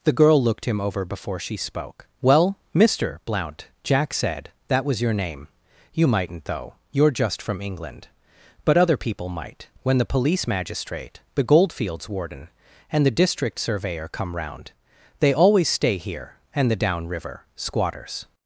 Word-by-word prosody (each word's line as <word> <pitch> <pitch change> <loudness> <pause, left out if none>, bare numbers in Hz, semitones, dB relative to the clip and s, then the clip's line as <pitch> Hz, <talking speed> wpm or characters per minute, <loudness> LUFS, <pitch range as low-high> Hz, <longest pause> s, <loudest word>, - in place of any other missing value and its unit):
The 155 -1 +5
girl 155 -2 +8
looked 115 -3 -1
him 105 -5 -1
over 100 -1 -3
before - - -7
she - - -5
spoke. - - -8 0.2
"Well, 160 +9 +6 0.2
Mister 215 +6 +3
Blount 90 -9 -5 0.2
(Jack 140 +1 +1
said - - -2 0.2
that 130 +1 +2
was 140 -6 -1
your 120 -1 +1
name), 80 -8 -5 0.5
you 165 0 +4
mightn't, 90 - -1
though - - -7 0.2
you're 150 +2 +4
just 110 -7 -1
from 105 -3 -5
England, 90 -5 -9 0.6
but 150 - +5
other 175 -4 +5
people 100 -7 -5
might. 85 -4 -10 0.2
When 130 0 +3
the 120 - -1
police 145 +8 +1
magistrate, 90 -2 -5 0.2
the 140 - +2
Goldfields 130 - +3
Warden, 85 -6 -8 0.4
and 150 -1 +3
the 135 -4 +2
District 180 0 +1
Surveyor 90 -7 -3
come 90 0 -6
round, 75 -5 -8 0.5
they 140 -2 +4
always 180 0 +6
stay 100 -6 +2
here, - - -10
and 135 -5 +1
the 110 - -1
down 85 -6 -1
river 85 -2 -8
squatters. - - -4
115 Hz, 165 wpm, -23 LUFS, 90-145 Hz, 0.6 s, girl